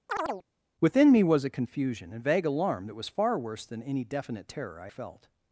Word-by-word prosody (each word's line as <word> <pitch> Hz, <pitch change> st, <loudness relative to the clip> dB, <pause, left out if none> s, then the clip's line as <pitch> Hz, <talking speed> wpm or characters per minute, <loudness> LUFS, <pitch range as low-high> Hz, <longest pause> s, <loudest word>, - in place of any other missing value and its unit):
Within 270 Hz, -, +7 dB
me 230 Hz, -6 st, +8 dB
was 155 Hz, -5 st, +3 dB
a 135 Hz, -, -3 dB
confusion 125 Hz, -6 st, -5 dB
and 115 Hz, +1 st, -12 dB
vague 155 Hz, +7 st, +1 dB
alarm 145 Hz, -, -2 dB
that 110 Hz, -, -12 dB
was 110 Hz, -1 st, -8 dB
far 225 Hz, +3 st, 0 dB
worse 110 Hz, -4 st, -8 dB
than 115 Hz, -1 st, -11 dB
any 135 Hz, 0 st, -5 dB
definite 120 Hz, -5 st, -8 dB
terror -, -, -11 dB
I -, -, -15 dB
felt. -, -, -15 dB
135 Hz, 195 wpm, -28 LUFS, 115-165 Hz, -, me